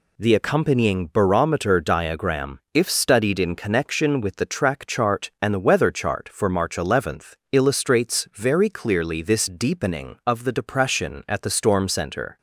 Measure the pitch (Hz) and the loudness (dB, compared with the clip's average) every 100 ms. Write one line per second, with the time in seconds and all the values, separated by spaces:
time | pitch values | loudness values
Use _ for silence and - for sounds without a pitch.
0 | _ - 107 104 - 147 156 127 113 92 | _ -2 2 2 2 0 2 2 2 0
1 | 85 110 95 104 151 147 104 90 80 85 | 0 2 4 4 2 0 2 2 2 0
2 | 80 80 92 76 69 67 _ 143 185 - | 0 -4 -4 -4 -8 -12 _ -2 0 -2
3 | - 123 107 92 87 87 101 113 - - | 2 4 4 0 -2 -2 -2 -2 -2 -2
4 | 151 143 104 - - - 139 139 - - | 0 0 -4 -4 -6 0 -2 -2 -8 -2
5 | 107 98 - _ 104 98 107 190 110 - | 0 0 -4 _ -2 0 2 4 2 0
6 | 82 - - - 101 92 82 - 87 123 | -4 -4 -8 -4 -2 0 -2 -4 0 0
7 | 85 71 - - _ 135 135 127 - 120 | 0 -10 -16 -20 _ 2 2 0 0 0
8 | - - - - 120 160 214 - 117 90 | 0 -6 -6 -4 -2 2 0 -2 0 0
9 | 82 82 82 110 - 87 123 175 101 80 | 0 -4 0 0 -2 -2 -4 -2 -4 -4
10 | 65 - - 117 123 120 - 135 131 - | -10 -6 -4 -2 -2 -4 -4 -2 0 0
11 | 80 69 - 101 104 - 113 98 95 - | -6 -8 -6 -6 -4 0 2 2 2 -2
12 | 71 - 50 - | -4 -8 -10 -12